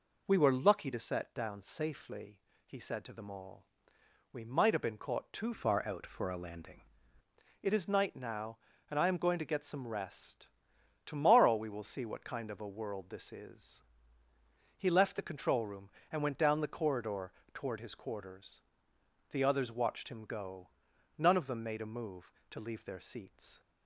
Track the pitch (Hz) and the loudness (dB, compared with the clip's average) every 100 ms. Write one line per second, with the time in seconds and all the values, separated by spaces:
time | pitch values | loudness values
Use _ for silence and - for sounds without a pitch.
0 | _ _ - 196 143 131 170 202 139 120 | _ _ 2 6 8 8 6 6 0 -6
1 | - 123 - - 113 101 - - 156 143 | -2 -2 -2 -4 -4 -4 -10 -4 -4 -4
2 | - 104 104 104 _ _ _ 127 - 113 | -10 -10 -10 -16 _ _ _ -12 -6 -6
3 | - 107 101 98 95 98 _ _ _ _ | -6 -10 -8 -8 -10 -16 _ _ _ _
4 | _ _ _ 123 113 139 214 175 120 107 | _ _ _ -12 -2 4 4 4 0 -4
5 | - 120 - - 233 226 117 101 107 92 | -4 -4 -4 -6 -6 0 2 4 2 -6
6 | - - 95 90 87 85 82 85 - _ | -8 -4 -4 -2 -6 -10 -12 -18 -20 _
7 | _ - _ _ _ _ 196 208 180 196 | _ -20 _ _ _ _ 0 0 2 2
8 | 202 135 123 107 110 113 _ _ _ 147 | 2 -2 -4 -4 -6 -10 _ _ _ 2
9 | 180 185 180 175 151 151 - 143 123 107 | 2 4 2 2 0 -2 -2 -6 -4 -4
10 | 92 - - - - _ _ _ _ _ | -4 -8 -16 -18 -20 _ _ _ _ _
11 | - 147 156 240 147 110 110 104 104 - | -8 2 8 10 10 6 0 -6 -6 -6
12 | 113 110 - 120 110 101 104 101 107 98 | -6 -6 -6 -6 -6 -8 -8 -6 -6 -6
13 | 92 104 - 104 101 104 - - _ _ | -8 -12 -10 -10 -12 -16 -18 -20 _ _
14 | _ _ _ _ _ _ _ _ 190 170 | _ _ _ _ _ _ _ _ 2 4
15 | 196 - - 151 - 127 107 98 98 - | 4 0 -6 -4 2 2 0 -8 -14 -20
16 | - 156 147 135 151 151 151 - 156 131 | -8 -2 -2 4 4 4 0 0 0 2
17 | 110 101 92 _ _ - 135 113 113 - | -2 -4 -4 _ _ -6 -4 -4 -8 -10
18 | - 110 95 95 - - _ _ _ _ | -8 -8 -8 -14 -18 -20 _ _ _ _
19 | _ _ _ 143 135 139 120 113 120 - | _ _ _ 2 4 4 0 0 0 0
20 | - 117 107 110 95 95 90 _ _ _ | -10 -10 -8 -6 -6 -8 -14 _ _ _
21 | _ - 170 185 135 117 113 110 107 117 | _ 4 6 6 2 -4 -4 -4 -6 -6
22 | 110 90 - _ _ - 110 110 - 92 | -6 -8 -14 _ _ -10 -8 -8 -8 -10
23 | - 123 95 _ - - _ _ | -10 -10 -12 _ -18 -18 _ _